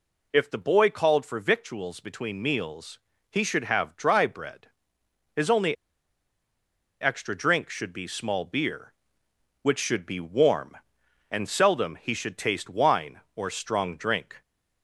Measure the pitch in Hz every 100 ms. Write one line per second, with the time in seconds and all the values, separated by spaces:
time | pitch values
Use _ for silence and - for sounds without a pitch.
0 | _ _ _ 147 - 113 95 190 214 -
1 | 160 151 - 117 110 226 - 113 90 -
2 | - - 117 98 127 131 82 78 - -
3 | _ _ _ 196 214 156 117 107 82 -
4 | 147 208 139 92 76 65 _ _ _ _
5 | _ _ _ - 151 226 180 - _ _
6 | _ _ _ _ _ _ _ _ _ _
7 | 135 - - 98 147 170 143 - 101 90
8 | 87 - 113 98 85 135 139 - - _
9 | _ _ _ _ _ _ 139 139 - 113
10 | 87 92 82 101 151 85 65 - _ _
11 | _ _ _ 104 98 - 196 156 90 78
12 | - 110 113 95 117 95 - 98 151 107
13 | 76 64 _ - 95 - - 107 95 80
14 | 107 104 - - _ _ _ _